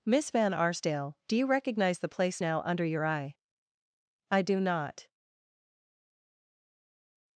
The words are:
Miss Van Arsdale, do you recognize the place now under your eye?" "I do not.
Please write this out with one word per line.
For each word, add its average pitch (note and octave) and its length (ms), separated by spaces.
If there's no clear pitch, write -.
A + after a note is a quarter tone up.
Miss C4 280
Van G#3+ 200
Arsdale, D#3+ 640
do A3 80
you B3+ 100
recognize A3 540
the E3 100
place F3+ 340
now D#3+ 280
under F3 180
your D#3+ 220
eye?" D3 300
"I G3 120
do F#3+ 180
not. F3 480